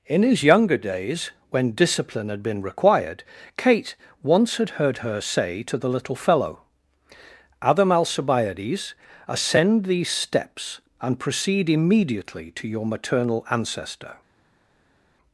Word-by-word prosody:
In 165 +9 +3
his 240 -8 +4
younger 190 +10 +6
days, 95 - -5 0.2
when 125 -3 0
discipline 155 -8 0
had 105 -1 -8
been 105 -3 -5
required, 195 - +2 0.3
Kate 245 -5 +2 0.3
once 180 - +3
had 225 -8 -3
heard 140 -3 0
her 110 -3 -5
say 90 0 -2
to - - -4
the 130 - -4
little 125 0 -4
fellow: - - +1 1.0
"Adam 200 -2 +4
Alcibiades 145 - -1 0.3
ascend 210 +7 +3
these 180 -3 0
steps - - -3 0.2
and 125 +1 -3
proceed 195 +6 -1
immediately 155 - 0
to 115 - -9
your 110 0 -6
maternal 115 +1 -2
ancestor." 115 -2 -5
140 Hz, 120 wpm, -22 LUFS, 110-185 Hz, 1.0 s, younger